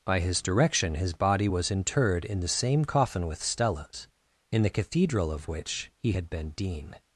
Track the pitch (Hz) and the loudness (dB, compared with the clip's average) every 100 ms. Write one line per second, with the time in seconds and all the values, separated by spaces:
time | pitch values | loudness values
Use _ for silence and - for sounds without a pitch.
0 | - 95 87 87 - 95 160 - 87 78 | 0 0 0 -2 0 4 4 2 0 0
1 | 90 82 98 98 104 90 87 95 92 - | -2 2 2 4 2 0 0 -2 0 2
2 | 113 87 - 98 87 - 120 143 151 143 | 2 0 -2 -4 -2 -2 2 2 2 2
3 | 131 - 85 76 - - 117 78 76 - | 2 0 -4 -4 -6 0 0 -2 -8 -16
4 | - _ _ _ _ 113 104 - 98 160 | -18 _ _ _ _ 2 2 2 0 2
5 | 180 113 80 76 78 78 - - - _ | 2 2 0 -4 -6 -8 -6 -8 -10 _
6 | 120 92 82 82 78 76 95 80 71 - | 0 0 -2 -6 -6 -4 -4 -4 -10 -16
7 | _ | _